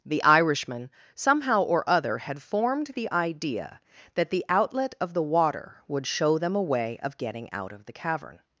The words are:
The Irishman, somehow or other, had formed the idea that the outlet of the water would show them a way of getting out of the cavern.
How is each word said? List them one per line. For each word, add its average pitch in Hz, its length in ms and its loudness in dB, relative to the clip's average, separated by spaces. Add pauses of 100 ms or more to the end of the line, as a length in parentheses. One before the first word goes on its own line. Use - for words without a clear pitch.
The 147 180 -2
Irishman, 143 640 4 (260)
somehow 269 480 2
or 165 240 0
other, 127 320 2
had 143 220 -8
formed 254 460 -2
the 240 240 -6
idea 160 680 -4 (360)
that 170 140 0
the 185 200 0
outlet 247 500 0
of 175 140 -4
the 170 100 0
water 156 540 0 (100)
would 139 180 -2
show 156 320 2
them 170 180 -2
a 202 60 2
way 120 400 -2
of - 160 -6
getting 117 360 -8
out 98 180 -8
of 104 140 -18
the - 80 -16
cavern. 156 460 -6 (200)